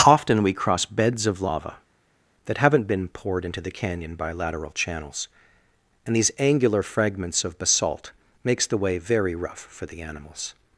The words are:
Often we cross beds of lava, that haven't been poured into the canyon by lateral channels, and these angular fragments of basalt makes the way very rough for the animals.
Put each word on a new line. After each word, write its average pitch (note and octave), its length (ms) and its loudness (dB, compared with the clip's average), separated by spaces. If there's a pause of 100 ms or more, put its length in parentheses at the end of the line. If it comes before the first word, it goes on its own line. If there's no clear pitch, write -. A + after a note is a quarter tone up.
Often C#3+ 360 6
we G2 120 4
cross - 320 0
beds A2 420 0
of F#2+ 140 -2
lava, D#2+ 340 -4 (720)
that A2+ 140 -4
haven't C#3+ 260 6
been F#2+ 220 0
poured F#2 360 -6
into F2 160 -8
the F2+ 120 -8
canyon E2+ 420 -6
by D#2+ 200 -6
lateral D#2+ 380 -6
channels, D#2 560 -8 (800)
and A2+ 100 -2
these G#2+ 220 4
angular B2+ 460 4
fragments G2 600 -2
of F2+ 140 -8
basalt - 540 -2 (320)
makes B2 240 0
the A#2+ 100 0
way F#2+ 220 0
very F#2+ 340 0
rough E2+ 360 -8
for - 180 -12
the D#2+ 140 -14
animals. D#2 520 -12 (240)